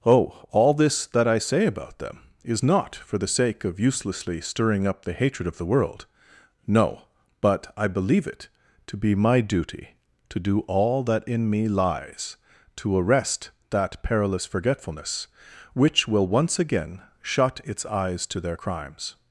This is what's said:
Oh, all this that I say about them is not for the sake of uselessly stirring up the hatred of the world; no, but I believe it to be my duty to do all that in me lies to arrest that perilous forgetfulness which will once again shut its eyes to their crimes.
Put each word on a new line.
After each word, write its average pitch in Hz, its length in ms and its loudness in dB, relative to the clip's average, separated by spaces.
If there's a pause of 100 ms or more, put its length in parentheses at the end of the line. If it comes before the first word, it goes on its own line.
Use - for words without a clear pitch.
Oh, 117 440 4
all 123 240 4
this 147 340 2
that 117 200 2
I 113 100 2
say 175 300 0
about 90 320 -6
them - 300 -12 (140)
is 117 200 -2
not 165 320 2
for - 240 -6
the 98 80 -2
sake 120 360 0
of 92 160 -4
uselessly 98 640 -2
stirring 104 460 0
up - 180 -4
the 90 80 -6
hatred 123 340 -2
of 82 120 -4
the 85 80 -6
world; 107 400 0 (600)
no, 104 360 2 (400)
but 101 340 2
I 107 100 -2
believe 98 400 0
it - 220 -12 (380)
to - 100 -10
be 104 180 2
my 113 280 4
duty - 560 -4 (320)
to 104 100 -4
do 101 200 2
all 113 440 0
that 113 240 0
in 113 220 0
me 107 180 0
lies 92 680 -2 (380)
to 98 200 0
arrest 110 540 0 (220)
that 95 300 -2
perilous 101 440 0
forgetfulness 92 840 -6 (460)
which 139 340 2
will 104 200 4
once 135 340 0
again 92 400 -4 (200)
shut - 440 0
its 113 200 -8
eyes 92 420 -2
to - 120 -6
their 85 160 -4
crimes. 80 640 -8 (140)